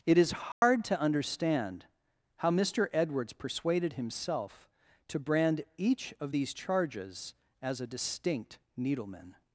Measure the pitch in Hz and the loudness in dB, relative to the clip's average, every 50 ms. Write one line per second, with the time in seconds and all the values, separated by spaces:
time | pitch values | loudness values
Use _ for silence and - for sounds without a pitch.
0 | _ - 165 175 170 160 - - - - - _ 233 240 254 240 214 - 196 151 | _ 6 6 8 6 6 2 -6 -8 -10 0 _ 4 4 4 4 2 -2 0 2
1 | 147 151 151 147 135 - - - 170 160 156 135 110 95 92 82 - _ _ _ | 2 2 2 0 -2 -2 -4 -2 0 0 0 0 -2 -4 -8 -12 -16 _ _ _
2 | _ _ _ _ _ _ _ - - 170 170 180 202 196 - 247 202 - - 156 | _ _ _ _ _ _ _ -2 0 2 4 4 2 2 0 0 0 2 2 0
3 | 170 160 143 135 120 - - _ - 135 - - - 170 170 180 175 165 - - | 0 2 0 -4 -4 -4 -8 _ -10 -8 -8 -2 0 0 2 2 0 -2 -2 -4
4 | 120 113 - - - - 165 127 104 98 - - - _ _ _ _ _ _ _ | -6 -4 -6 -6 -4 -4 -2 -4 -4 -6 -12 -20 -20 _ _ _ _ _ _ _
5 | _ - - 151 131 147 156 156 160 160 160 151 - _ _ - 185 233 262 - | _ -6 -6 -4 0 2 4 4 6 4 4 2 -2 _ _ -2 2 2 2 0
6 | - - - _ 147 143 143 143 139 120 - - - - 185 190 175 147 117 107 | -2 -14 -8 _ -6 -2 -2 -2 -2 -2 -6 -8 -4 0 0 2 0 0 -4 -8
7 | 92 98 92 - - - - _ _ _ _ _ 131 131 135 123 127 117 127 120 | -8 -8 -10 -14 -14 -14 -16 _ _ _ _ _ -6 -4 -4 -4 -6 -8 -6 -6
8 | - - - - - 180 160 120 104 _ - _ _ _ _ - 123 135 143 127 | -6 -6 -6 -2 -2 -2 -2 -2 -4 _ -16 _ _ _ _ -4 0 0 0 -2
9 | 104 101 95 85 87 90 90 _ _ _ | -2 -8 -10 -14 -16 -20 -20 _ _ _